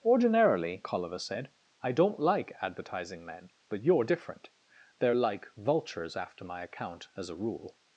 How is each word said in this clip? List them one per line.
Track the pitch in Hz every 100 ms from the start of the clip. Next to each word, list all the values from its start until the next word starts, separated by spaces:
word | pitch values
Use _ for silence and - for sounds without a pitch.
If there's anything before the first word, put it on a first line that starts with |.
"Ordinarily," | 226 247 240 226 214 95 85 95
Colliver | - 98 87 90
said, | - 101 139 _ _ _
"I | 127
don't | 127 190 208
like | 156 196 - -
advertising | 95 92 90 92 87 87
men, | 85 82 90 _ _
but | 104
you're | 131 170
different. | 113 170 - - - _ _ - - _
They're | 123
like | 120 117 101 - -
vultures | 107 156 - - 82 -
after | 90 -
my | 90 87
account | 90 - 104 85 - -
as | 87
a | 82
rule." | 110 85 - _ _